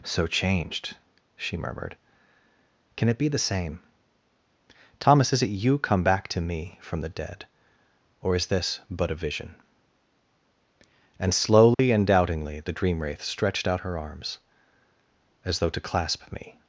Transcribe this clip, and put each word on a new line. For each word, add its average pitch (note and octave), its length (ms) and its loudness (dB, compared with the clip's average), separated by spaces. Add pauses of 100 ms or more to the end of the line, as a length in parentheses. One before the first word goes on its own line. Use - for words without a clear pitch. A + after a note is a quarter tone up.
"So E2+ 240 -2
changed," - 680 -2 (420)
she - 200 -8
murmured; - 380 -8 (1000)
"can A2+ 120 2
it A#2 100 -2
be D3 80 0
the D3 100 -2
same? F2 440 -4 (1160)
Thomas, C#3 340 6
is B2 80 2
it G#2 180 -2
you C3 180 2
come G2 260 2
back F#2+ 260 0
to - 120 -2
me E2+ 400 -6
from D#2+ 220 -6
the E2 80 -6
dead, - 360 -10 (760)
or F#2 140 2
is F2 120 -2
this - 320 -2 (100)
but F2 220 -2
a D#2+ 40 -2
vision?" D#2+ 400 -8 (1700)
and F#2 120 2
slowly A#2 580 6
and G#2 160 4
doubtingly D#2+ 540 2
the F2 100 -6
dream E2+ 300 0
wraith D2 200 -6
stretched - 460 -2
out F2+ 140 -2
her F2+ 160 -6
arms D#2 400 -10 (1040)
as F2 160 -4
though E2+ 80 2
to - 140 -4
clasp - 500 -4
me. - 240 -14 (120)